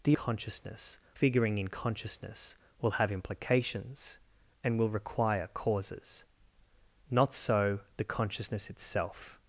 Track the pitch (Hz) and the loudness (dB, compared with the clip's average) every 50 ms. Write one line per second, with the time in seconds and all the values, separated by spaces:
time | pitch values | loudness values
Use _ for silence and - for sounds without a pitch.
0 | - 147 147 - - 123 113 110 - - - - - 98 - - - - - - | 6 4 4 4 2 -4 -4 -4 -4 -8 -8 -8 -8 -10 -8 -6 -4 -6 -6 -8
1 | _ _ _ - 147 135 123 123 117 107 107 104 95 95 - - - 120 110 - | _ _ _ 2 2 4 4 4 2 2 0 -2 -4 -4 -6 -4 -4 -4 -4 -4
2 | - 110 - - - 101 - - - - - _ _ _ _ _ - 110 101 - | -6 -8 -8 -8 -8 -10 -8 -6 -6 -6 -6 _ _ _ _ _ -2 0 2 2
3 | 110 101 104 95 - - 95 - - - 123 131 120 - - 104 101 117 135 - | 2 2 2 -4 -6 -8 -10 -10 0 2 2 2 4 0 -4 -4 -8 -8 -8 -6
4 | - - - - - _ _ _ _ _ _ _ - 123 117 113 113 110 107 104 | -6 -6 -6 -10 -18 _ _ _ _ _ _ _ -2 0 2 2 2 2 0 -2
5 | - - - - 117 110 107 95 85 - - - - 117 107 98 98 - - - | -4 -4 0 0 2 2 2 0 -2 -4 -8 -2 0 0 0 0 -2 -4 -10 -10
6 | - - - - - _ _ _ - _ _ _ - _ _ _ - _ _ _ | -8 -10 -10 -10 -12 _ _ _ -20 _ _ _ -20 _ _ _ -20 _ _ _
7 | _ - 120 120 139 - - - - - 113 104 101 101 101 101 - _ _ - | _ 0 4 4 4 6 4 2 4 6 6 6 6 4 2 0 -4 _ _ -6
8 | 110 - - - 110 98 - - 107 - 113 104 - - - - - - - 101 | -4 -4 0 -2 -2 -2 -2 -4 -4 -4 -4 -4 -4 -8 -6 -6 -4 0 0 0
9 | 85 87 - - - - - - _ | 0 -2 -6 -14 -18 -18 -20 -20 _